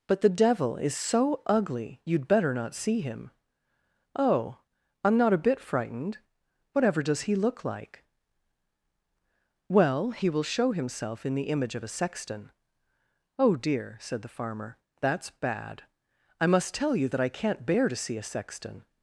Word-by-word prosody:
But 195 0 +2
the 210 - +8
Devil 210 - +3
is 145 -1 -1
so 260 - +2
ugly, 140 - 0
you'd 165 -6 0
better 175 - +4
not 115 -2 -5
see 220 +1 -1
him." - - -8 0.9
"Oh! 275 -2 +2 0.5
I'm 200 +3 +5
not 230 -3 +6
a 185 +3 +2
bit 260 +2 +4
frightened. 130 - -4 0.6
Whatever 205 - +3
does 150 -1 0
he 210 0 0
look 230 +5 0
like?"" - - -8 1.7
Well, 185 - +4
he 195 -5 0
will 150 -2 0
show 245 +10 +2
himself 125 - -5
in 135 0 -2
the 140 +1 -3
image 130 -6 -1
of 120 - -6
a 110 - -9
sexton." 110 - -6 0.9
"Oh, 240 -10 +5
dear!" 115 -4 -3
said 125 -4 -7
the 120 - -15
farmer; 110 0 -8 0.2
"that's - - -1
bad! - - -6 0.6
I 165 - +5
must 180 +1 +4
tell 290 0 0
you 135 -10 +1
that 135 0 -2
I 130 - +2
can't 210 +9 -3
bear 235 +9 +4
to - - -6
see 120 - -4
a 110 - -8
sexton! - - -9
165 Hz, 165 wpm, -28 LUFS, -, 1.7 s, the